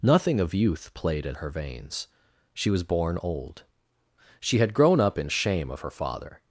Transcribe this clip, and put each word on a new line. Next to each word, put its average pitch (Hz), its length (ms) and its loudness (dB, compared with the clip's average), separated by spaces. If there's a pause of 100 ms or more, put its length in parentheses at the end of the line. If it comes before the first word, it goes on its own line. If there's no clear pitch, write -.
Nothing 143 360 4
of 90 160 0
youth 98 400 0
played 76 320 -2
in 71 80 -6
her 76 160 -8
veins. 71 560 -10 (480)
She - 160 0
was 92 120 2
born 85 380 0
old. 76 440 -8 (720)
She - 180 0
had 107 160 2
grown 156 260 6
up 101 200 2
in 73 100 -6
shame 82 400 -2
of 67 120 -8
her 73 100 -8
father. - 480 -8 (120)